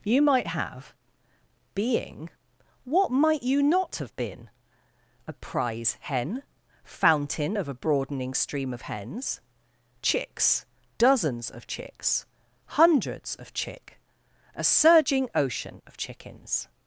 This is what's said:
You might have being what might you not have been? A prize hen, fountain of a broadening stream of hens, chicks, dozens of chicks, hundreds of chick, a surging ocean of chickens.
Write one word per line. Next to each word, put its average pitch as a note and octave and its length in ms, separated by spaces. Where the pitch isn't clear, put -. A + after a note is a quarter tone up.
You A#3+ 180
might C#4 260
have C#3 460
being G3+ 540
what D#4 280
might D4 340
you C#4 180
not E4+ 360
have C3 200
been? A2+ 340
A - 80
prize A#2 680
hen, D3 420
fountain D#3 760
of C#3 100
a C#3 60
broadening C3+ 600
stream C3+ 380
of B2 100
hens, B2 580
chicks, - 600
dozens F3 520
of - 160
chicks, - 600
hundreds C4+ 720
of - 160
chick, - 480
a - 100
surging C#4+ 720
ocean - 540
of - 100
chickens. - 680